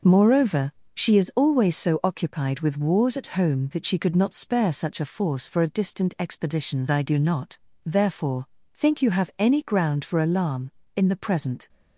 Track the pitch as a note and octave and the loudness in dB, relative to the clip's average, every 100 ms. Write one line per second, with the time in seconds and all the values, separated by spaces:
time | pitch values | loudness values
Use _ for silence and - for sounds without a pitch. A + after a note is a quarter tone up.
0 | F#3 F#3+ G#3 C4+ B3 D3 C#3 - - - | 6 6 6 4 2 0 -2 -8 -14 -4
1 | - G#3 F#3 - D4 C#4+ G3 D#3+ F3 D#3+ | 2 4 2 2 2 4 2 2 0 0
2 | F#3+ - E3 - C3+ C3+ D#3 C#3+ D3 F#3 | -2 -2 -6 -4 -4 -2 -2 -2 0 2
3 | B3+ C4 - F#3 F3 C3+ C3+ E3 - F3+ | 0 -2 -6 -2 0 0 -2 -4 -2 0
4 | F#3 F3+ F#3+ - - B3 G3+ D3 D#3 - | 2 2 0 -2 -2 0 0 0 -4 -4
5 | D3 - F#3+ C3+ - E3+ E3 - G3+ - | -8 -4 -4 -4 -4 -2 0 0 -4 -2
6 | F#3 - F3 - D3+ D#3 - C3+ B2+ D3 | -4 -2 -8 -6 -4 -4 -2 -4 0 0
7 | C#3 D3 D#3 D#3 - - - - E3 F#3+ | 0 0 0 -2 -6 -18 -20 -14 -4 0
8 | G3+ - D3 B2+ C3 - _ _ D4+ D4+ | 0 -2 -6 -4 -8 -18 _ _ 0 2
9 | B3 F3+ F3+ - A3 C#4+ - G3+ D#3+ D3 | 0 0 -2 0 2 2 0 0 0 -2
10 | - E3+ D#3+ F3+ E3+ C3 C3 - - - | -2 0 0 0 -2 -4 -8 -14 -10 0
11 | F#3+ F#3+ - E3+ C3+ B2 - _ _ | 0 0 -2 -2 -2 -8 -12 _ _